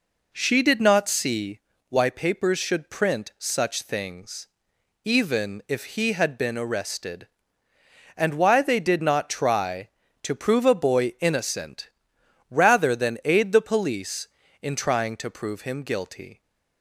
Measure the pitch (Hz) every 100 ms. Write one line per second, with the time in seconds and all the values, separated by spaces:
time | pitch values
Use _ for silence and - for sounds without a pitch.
0 | _ _ _ - - 247 269 240 214 202
1 | 208 - 135 113 101 104 _ _ _ 127
2 | 127 - 165 185 190 185 - 170 147 -
3 | 202 123 107 _ - - 117 - - 107
4 | 98 90 95 - - _ _ _ _ _
5 | 214 247 196 117 101 101 - 135 - -
6 | 226 180 165 127 120 117 117 110 - -
7 | 95 87 - _ _ _ _ _ _ _
8 | - - 160 147 185 247 277 240 170 175
9 | 156 147 - - 127 110 92 92 101 _
10 | _ _ - 139 - 233 254 202 139 127
11 | 123 - 170 143 - - 80 - - _
12 | _ _ _ _ _ 127 190 240 151 120
13 | 120 117 - 185 208 214 220 220 175 104
14 | 92 - - _ _ _ 143 139 - 120
15 | 113 113 120 - 110 104 131 135 127 107
16 | 90 - 95 107 _ _ _ _